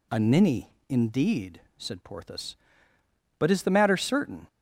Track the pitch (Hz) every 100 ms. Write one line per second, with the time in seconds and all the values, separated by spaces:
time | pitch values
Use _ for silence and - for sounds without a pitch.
0 | _ 113 110 147 202 110 - _ _ 127
1 | 113 127 175 175 92 82 _ _ - 90
2 | - - - - - - _ _ _ _
3 | _ _ _ _ 151 190 - 196 208 185
4 | - 277 - 90 - _